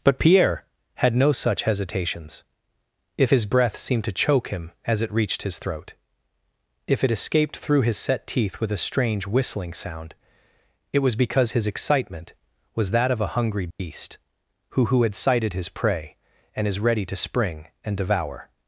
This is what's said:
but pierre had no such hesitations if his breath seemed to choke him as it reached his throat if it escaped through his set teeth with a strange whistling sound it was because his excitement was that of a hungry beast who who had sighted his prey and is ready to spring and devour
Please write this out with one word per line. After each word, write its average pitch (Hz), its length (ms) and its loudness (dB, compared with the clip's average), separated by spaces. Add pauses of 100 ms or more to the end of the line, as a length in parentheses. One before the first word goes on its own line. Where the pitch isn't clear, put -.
but 135 140 4
pierre 160 480 4 (300)
had 120 200 2
no 135 160 4
such 113 320 0
hesitations 95 800 -4 (760)
if 135 140 4
his 120 140 4
breath 123 300 2
seemed 117 300 -2
to 104 80 -2
choke - 340 0
him 85 240 -8 (140)
as 110 160 0
it 110 100 -2
reached 107 320 0
his 95 160 -4
throat 80 360 -8 (920)
if 135 160 2
it 123 80 2
escaped 151 460 2
through 147 240 2
his 113 160 2
set - 280 0
teeth - 360 -2
with 104 100 -2
a 104 60 0
strange 110 500 0
whistling 101 460 0
sound 82 420 -6 (760)
it 143 60 2
was 127 180 2
because 127 340 2
his 110 160 2
excitement 101 680 -2 (420)
was 101 160 0
that 120 200 2
of 117 80 0
a 104 160 -2
hungry 104 320 0
beast - 520 -8 (500)
who 127 160 0
who 123 180 2
had 107 120 0
sighted 117 380 2
his 90 140 -4
prey 85 480 -4 (400)
and 107 100 -2
is 98 140 0
ready 110 260 0
to 90 120 -4
spring 85 500 -2 (160)
and 104 140 -2
devour 90 520 -2 (200)